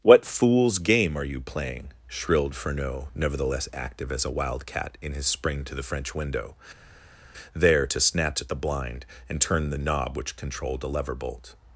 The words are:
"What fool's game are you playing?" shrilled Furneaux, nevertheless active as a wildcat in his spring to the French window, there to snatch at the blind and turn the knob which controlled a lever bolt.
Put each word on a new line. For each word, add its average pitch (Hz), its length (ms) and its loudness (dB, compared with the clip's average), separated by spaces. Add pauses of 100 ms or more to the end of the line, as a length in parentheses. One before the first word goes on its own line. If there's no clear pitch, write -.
"What 120 220 12
fool's 120 540 4
game 90 360 4
are 73 80 -4
you 69 160 -6
playing?" 64 520 -8 (180)
shrilled 71 460 0
Furneaux, 69 580 -6
nevertheless 67 600 -2
active 65 400 -8
as 65 100 -4
a 67 80 -4
wildcat 65 720 -6
in 76 120 -6
his 73 120 -6
spring 71 400 -2
to 67 100 -10
the 67 60 -4
French 69 320 -6
window, 69 420 -6 (960)
there 80 340 4
to - 160 -2
snatch 78 400 0
at - 80 -12
the 87 60 -4
blind 67 500 -4 (240)
and 76 100 -4
turn 76 300 0
the 71 80 -4
knob 69 400 -2
which - 200 -8
controlled 65 460 -6
a 69 40 -6
lever 69 280 -4
bolt. 62 420 -10 (180)